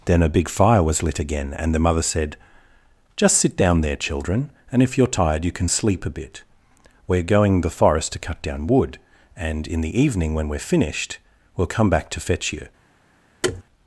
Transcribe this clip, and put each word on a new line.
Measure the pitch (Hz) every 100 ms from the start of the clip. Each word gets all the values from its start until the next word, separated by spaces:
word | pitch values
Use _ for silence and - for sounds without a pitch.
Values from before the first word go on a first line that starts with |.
Then | - 85
a | 82
big | 87 80
fire | - 101 113
was | 80 76
lit | 82 -
again, | 71 73 69
and | 71 80
the | 80
mother | 82 82
said: | - 85 78 - - - _ _ _ _ _
"Just | - 196 -
sit | 147
down | - 92 85
there, | 78
children, | 69 - 73 78 107 147 _ -
and | 123
if | 127 135
you're | 123 -
tired | 82 78
you | 87
can | - 87
sleep | - 110 90
a | 80 69
bit; | 76 - _ _ _ _ _ _ -
we're | 90 85
going | 104 104 95
the | 85 -
forest | 101 78 -
to | -
cut | - 80
down | 76 69 80
wood, | 127 69 - _ _ _ -
and | 80 78 73
in | 82
the | 80 92
evening | 147 98 80
when | 78 76
we're | 73 -
finished | 180 78 - - - _ _ _
we'll | - 87
come | - 107
back | 85 -
to | 90
fetch | - 85 -
you." | - - _ _ _ _ _ _ _ 381 - _ _